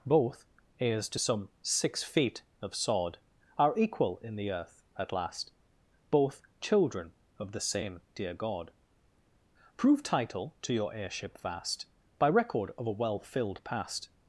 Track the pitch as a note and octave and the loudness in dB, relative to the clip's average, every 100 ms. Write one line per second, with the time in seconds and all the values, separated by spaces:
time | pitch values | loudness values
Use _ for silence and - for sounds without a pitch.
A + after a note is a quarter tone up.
0 | B2 D#3 B2 - - _ _ _ B2 A2 | 4 4 4 -4 -20 _ _ _ 0 0
1 | G2+ - - G#2+ G2 _ - - D#3 - | -2 -2 0 0 -4 _ -4 0 0 -2
2 | - - B2 - _ _ G2+ - - G2+ | 0 2 2 -2 _ _ -10 -4 0 0
3 | F2 - _ _ _ - D3 G#3+ A3 - | 0 -6 _ _ _ 2 2 4 0 2
4 | A2 F2+ A2+ G#2+ G2+ F2+ E2+ - _ - | 0 0 -8 -4 -2 -4 -6 -16 _ -8
5 | F#2+ F#2 E2+ - - _ _ _ _ _ | -4 -2 -4 -8 -14 _ _ _ _ _
6 | _ D3 C#3 - _ _ - G#3 D3+ G2+ | _ 2 2 -2 _ _ 2 4 4 -2
7 | E2 _ _ _ G2 - - G2+ G#2+ F2+ | -10 _ _ _ -8 -6 -4 -2 -4 -10
8 | _ - F#2 F2+ A2 F#2 E2 _ _ _ | _ -8 -6 -4 -4 -4 -8 _ _ _
9 | _ _ _ _ _ _ - - C4 C#4+ | _ _ _ _ _ _ -20 2 6 6
10 | - D3+ A#2 F#2+ B2+ _ - A#2 G#2 A2 | 4 0 0 -4 -6 _ -2 0 0 -4
11 | F#2+ - F#2+ - F#2+ E2+ - - - _ | -8 -8 -10 -8 -6 -6 -6 -8 -10 _
12 | _ _ D3 D3 C3+ B2 G2 - A2+ G2+ | _ _ 6 6 2 -2 -2 -4 -4 0
13 | A#2 G#2 - C3 G#2+ F#2 - A#2 - - | 0 -2 -2 -2 -2 -4 -6 -4 -4 -8
14 | - _ | -12 _